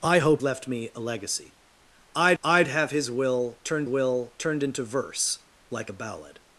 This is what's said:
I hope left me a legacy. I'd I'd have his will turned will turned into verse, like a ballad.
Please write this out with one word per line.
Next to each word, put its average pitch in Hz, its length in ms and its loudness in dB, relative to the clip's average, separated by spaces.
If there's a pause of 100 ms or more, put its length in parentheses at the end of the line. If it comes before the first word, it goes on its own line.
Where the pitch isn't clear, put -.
I 170 160 6
hope 151 220 4
left 131 260 -4
me 120 280 -6
a 120 40 -10
legacy. 113 560 -6 (600)
I'd 175 280 4
I'd 165 240 6
have 143 240 0
his 139 200 -2
will 123 520 0
turned 151 260 -4
will 127 520 0
turned 151 260 -2
into 131 200 -4
verse, 117 560 -4 (300)
like 113 220 -6
a 107 40 -12
ballad. 92 480 -12 (200)